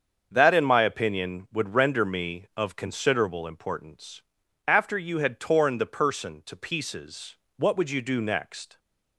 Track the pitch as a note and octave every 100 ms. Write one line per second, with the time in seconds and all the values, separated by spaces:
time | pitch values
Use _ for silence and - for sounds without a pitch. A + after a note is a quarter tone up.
0 | _ _ _ A2+ D3+ F3 C#3+ B2 A2 -
1 | A2 G2 F#2 F2+ F#2+ A2 G2+ A2+ C#3 B2
2 | G2 F#2 F2 E2+ G2 - G#2 - G2 -
3 | C#3+ B2+ G2+ E2+ E2 E2 G2 E2 D#2 D2+
4 | - - _ _ _ _ - F#3+ - G#3
5 | E3+ E3 C#3 A#2+ - D#3+ D3 A#2+ A2 -
6 | D3 - F#2 D#2 - - - E3 - E2
7 | D2 - - - _ - F3 F#3+ D#3 C#3
8 | A#2+ B2+ G#2+ F2+ - - - _ _ _
9 | _